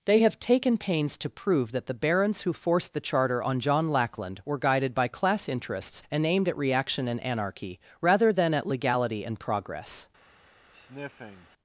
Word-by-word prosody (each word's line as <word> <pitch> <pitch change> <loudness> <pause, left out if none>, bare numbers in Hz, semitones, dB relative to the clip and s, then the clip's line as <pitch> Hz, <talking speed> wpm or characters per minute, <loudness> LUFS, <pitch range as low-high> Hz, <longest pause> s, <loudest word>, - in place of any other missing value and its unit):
They 210 +2 +6
have 220 -1 +4
taken 245 -1 +3
pains 160 -8 -1
to 150 - -4
prove 140 - 0
that 130 - -3
the 130 - -5
barons 185 - +1
who 175 - -1
forced 170 0 -1
the 150 - -3
Charter 130 -3 0
on 130 - -1
John 145 +4 +1
Lackland 105 -7 -2
were 145 0 -3
guided 135 -1 +1
by 125 -1 +2
class 195 - -1
interests 130 -4 -6
and 150 +2 0
aimed 185 +3 +2
at 175 - -1
reaction 135 -1 0
and 120 0 -3
anarchy 100 -6 -5 0.2
rather 205 +6 +5
than 170 -5 +2
at 145 - -1
legality 125 -5 -1
and 115 -2 -7
progress. 105 -3 -6
140 Hz, 170 wpm, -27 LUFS, 125-180 Hz, 0.2 s, They